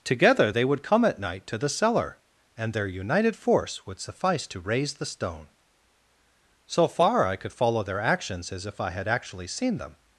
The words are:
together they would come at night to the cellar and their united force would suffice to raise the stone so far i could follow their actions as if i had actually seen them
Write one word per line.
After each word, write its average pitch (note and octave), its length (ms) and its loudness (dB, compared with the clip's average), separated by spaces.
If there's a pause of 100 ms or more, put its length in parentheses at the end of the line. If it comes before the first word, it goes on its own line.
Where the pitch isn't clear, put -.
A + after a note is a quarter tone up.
together C3+ 480 4
they A#2+ 160 2
would C#3 180 0
come A3+ 200 4
at G3 160 2
night F#2+ 280 -6
to A2+ 100 -6
the C#3 120 -2
cellar G#3 500 0 (360)
and A2+ 180 -4
their G2+ 140 0
united C3 480 0
force C3+ 500 0
would F#2+ 140 -12
suffice - 480 -2
to - 120 -12
raise A#2+ 360 -2
the D3+ 100 -8
stone E2 440 -8 (1160)
so - 220 2
far F#3+ 380 4
i F#2+ 100 0
could - 180 -10
follow A#2 300 2
their G2+ 160 -4
actions G#2+ 520 -2
as F#2 140 -10
if G#2 140 -10
i G2 120 -2
had G2 160 -6
actually G2 400 -4
seen B3 300 -4
them D2 200 -12 (200)